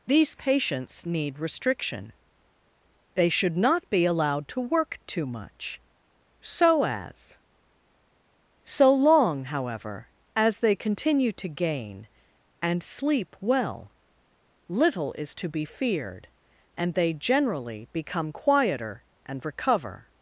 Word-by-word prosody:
These 300 +3 +5
patients 210 - -1
need 155 -5 -3
restriction; 165 - -3 1.0
they 175 -2 +3
should 175 -1 +3
not 285 - +3
be 185 -4 +4
allowed 150 -4 0
to 255 - -5
work 320 +6 -1
too 165 -6 -2
much, 115 -5 -8 0.6
so 330 -4 +4
as. - - -7 1.3
So 270 -1 +6
long, 270 - +5
however, 120 -7 -7 0.3
as 220 -1 +2
they 225 -3 +4
continue 240 +3 +1
to 185 - -6
gain, 125 - -5 0.5
and 170 +1 0
sleep 275 - -1
well, 255 +5 -1 0.8
little 210 - +1
is 150 -1 -6
to 175 - -5
be 155 -1 -4
feared, 150 - -4 0.5
and 175 0 -2
they 170 -3 +2
generally 145 - -1
become 160 -1 -4
quieter 190 - +1 0.2
and 135 -1 -9
recover. 155 -3 -2
175 Hz, 115 wpm, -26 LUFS, -, 1.3 s, So